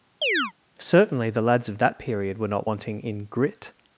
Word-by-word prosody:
Certainly 145 Hz, -, +4 dB
the 115 Hz, -, -1 dB
lads 120 Hz, +1 st, +2 dB
of 105 Hz, -1 st, -8 dB
that -, -, +2 dB
period 100 Hz, -3 st, -4 dB
were 110 Hz, -, -2 dB
not 105 Hz, +1 st, -3 dB
wanting 110 Hz, 0 st, -5 dB
in 105 Hz, -3 st, -7 dB
grit. -, -, -3 dB
110 Hz, 165 wpm, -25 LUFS, 105-120 Hz, -, Certainly